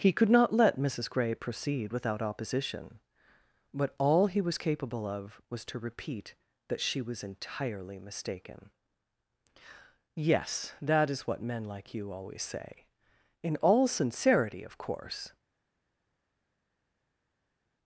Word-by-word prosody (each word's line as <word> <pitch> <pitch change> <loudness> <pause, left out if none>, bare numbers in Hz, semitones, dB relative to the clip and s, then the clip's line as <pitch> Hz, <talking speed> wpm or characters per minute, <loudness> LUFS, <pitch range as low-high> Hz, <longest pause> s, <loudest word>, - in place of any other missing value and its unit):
He 195 -2 +7
could 220 +6 +5
not 240 +1 +8
let 220 - +6
Missus 130 -5 -1
Grey 115 -3 0
proceed 120 -2 -4
without 115 -3 -2
opposition; 110 +5 -4 0.7
but 140 -1 -1
all 155 +8 +6
he 200 +1 0
was 175 -5 0
capable 135 -9 -3
of 100 +2 -7
was 120 -1 -8
to 120 -2 -8
repeat 120 -1 -8 0.3
that - - -2
she 135 - 0
was 120 -2 -6
entirely 100 -1 -7
mistaken. 95 -1 -9 1.4
"Yes, 155 0 +1
that 155 0 +4
is 140 0 -4
what - - -2
men 115 -1 -4
like 100 -1 -11
you 100 -4 -6
always 95 +1 -8
say, - - -9 0.6
in 160 -3 -1
all 250 - +6
sincerity, 245 - +3
of - - -16
course. - - -7
125 Hz, 125 wpm, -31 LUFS, 105-155 Hz, 1.4 s, not